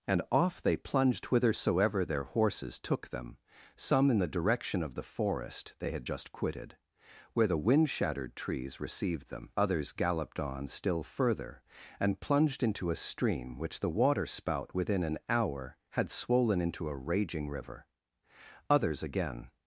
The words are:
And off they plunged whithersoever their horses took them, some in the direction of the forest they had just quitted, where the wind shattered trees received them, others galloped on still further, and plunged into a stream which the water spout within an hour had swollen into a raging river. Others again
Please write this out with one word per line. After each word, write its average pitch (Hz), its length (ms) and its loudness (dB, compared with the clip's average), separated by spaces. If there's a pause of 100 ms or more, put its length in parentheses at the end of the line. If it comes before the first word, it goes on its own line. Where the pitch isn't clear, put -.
And 92 140 4 (100)
off 160 300 2
they 87 160 4
plunged 131 480 2
whithersoever 104 800 2
their 73 180 -2
horses 101 560 -2
took - 300 -4
them, 62 280 -8 (380)
some 139 340 2
in 113 100 4
the 92 80 2
direction 90 540 0
of 69 140 -4
the 67 80 -4
forest 78 760 -4
they 71 120 -2
had 71 160 -6
just - 280 -6
quitted, 60 440 -6 (580)
where 113 140 4
the 85 100 4
wind 135 320 4
shattered 69 460 -2
trees 67 440 -4
received 78 500 -2
them, 58 280 -10
others 90 340 0
galloped 85 480 -2
on 69 280 -4
still 85 340 -2
further, 73 640 -4 (360)
and 101 200 2
plunged 143 420 2
into 101 280 0
a 80 60 2
stream 64 600 -2
which 80 220 -6
the 92 100 0
water 107 360 2
spout - 480 -4
within 90 300 2
an 78 140 0 (100)
hour 76 480 -2 (160)
had - 180 0
swollen 120 520 2
into 85 260 -2
a 71 80 -4
raging 76 540 -2
river. 62 360 -10 (840)
Others 104 320 2
again 67 480 -4 (180)